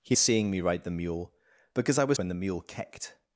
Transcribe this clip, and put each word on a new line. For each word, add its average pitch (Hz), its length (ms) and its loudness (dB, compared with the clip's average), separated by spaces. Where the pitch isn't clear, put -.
He - 140 2
seeing 110 340 2
me 95 100 0
ride 87 240 0
the 87 60 -6
mule, 85 440 -4
because 127 240 2
I 143 60 4
was 135 160 2
when 92 120 -2
the 90 60 -4
mule 90 260 -2
kicked. - 560 -14